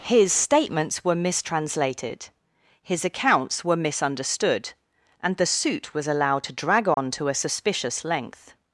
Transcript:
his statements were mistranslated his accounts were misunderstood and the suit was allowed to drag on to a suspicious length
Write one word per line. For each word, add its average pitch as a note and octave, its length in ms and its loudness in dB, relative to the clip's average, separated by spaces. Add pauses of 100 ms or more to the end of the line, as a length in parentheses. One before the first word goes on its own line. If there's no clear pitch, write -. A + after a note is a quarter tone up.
his G#3+ 300 4
statements - 720 2
were F3+ 80 4
mistranslated D#3 1160 -2 (520)
his F3+ 240 -4
accounts F3+ 580 2
were F3 120 4
misunderstood D3 1000 -2 (480)
and F3+ 160 -2
the F#3 80 4
suit - 480 -2
was D3 140 -2
allowed C#3+ 360 2
to C3+ 100 -12
drag G3 340 0
on C3+ 240 0
to D3 160 -4
a C#3 60 0
suspicious - 720 -4
length - 500 -6 (180)